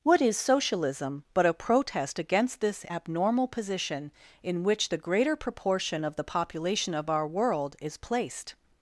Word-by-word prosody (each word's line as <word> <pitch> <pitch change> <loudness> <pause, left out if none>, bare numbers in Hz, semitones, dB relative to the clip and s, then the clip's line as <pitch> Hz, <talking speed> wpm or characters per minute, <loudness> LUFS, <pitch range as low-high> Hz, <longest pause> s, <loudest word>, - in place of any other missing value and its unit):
What 340 +3 +7
is 235 -7 +4
socialism 145 - +1
but 180 -1 +6
a 170 - +6
protest 230 - +1
against 190 +9 +1
this 210 -2 -2
abnormal 180 +9 0
position 180 - -4 0.3
in 175 -1 -3
which 210 +1 +2
the 170 - -1
greater 220 - +2
proportion 190 - -2
of 150 -1 -3
the 150 - -4
population 175 +3 -1
of 150 +1 -3
our 155 -1 +2
world 155 - -1
is 155 0 -7
placed? 240 0 -4
180 Hz, 155 wpm, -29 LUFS, 155-225 Hz, 0.3 s, What